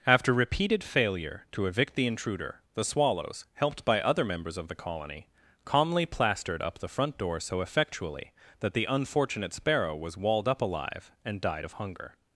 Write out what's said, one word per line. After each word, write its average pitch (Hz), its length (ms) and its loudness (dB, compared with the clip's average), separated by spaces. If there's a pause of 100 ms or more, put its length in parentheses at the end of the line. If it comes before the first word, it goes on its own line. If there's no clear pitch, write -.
After 127 260 6
repeated 196 500 2
failure 95 680 0
to 98 160 0
evict 95 280 0
the 131 120 2
intruder, 104 540 -4 (120)
the 110 100 -2
swallows, 113 680 0
helped - 320 -2
by 110 160 4
other 147 240 2
members 85 320 -4
of 82 100 -6
the 82 80 -6
colony, 76 520 -8 (380)
calmly 165 420 4
plastered 95 560 0
up - 160 -4
the 90 100 -8
front 139 300 -2
door 85 220 -2
so 92 200 -4
effectually 90 720 -4 (280)
that - 140 -2
the 113 120 0
unfortunate 131 680 0
sparrow 104 440 0
was 82 200 -8
walled 107 320 2
up 131 140 0
alive 87 500 -6 (120)
and 104 180 -6
died 78 240 -2
of 80 100 -10
hunger. - 440 -10 (180)